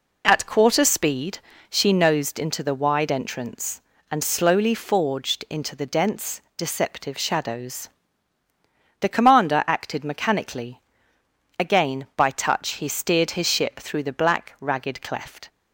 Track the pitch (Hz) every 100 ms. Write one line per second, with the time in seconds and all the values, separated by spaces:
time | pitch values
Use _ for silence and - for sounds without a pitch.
0 | _ _ - 202 - - 226 277 285 -
1 | 156 131 160 - _ - _ - 202 185
2 | 165 151 143 - 156 - 143 135 143 147
3 | 156 135 120 - 117 - - - _ _
4 | _ 151 - - 175 185 220 226 - 202
5 | 147 135 - - - 156 143 139 139 160
6 | 196 - - - _ - 165 - - -
7 | - 135 - 170 123 117 123 - - _
8 | _ _ _ _ _ _ _ _ _ _
9 | 196 - 240 262 170 147 - 160 - 147
10 | 147 147 - 196 - 127 120 127 _ _
11 | _ _ _ _ _ - 180 196 147 135
12 | 135 - 135 - - - - - 143 -
13 | - 170 165 - 165 - 143 - - 151
14 | 139 131 160 170 - - 139 131 135 127
15 | - 127 - - - _ _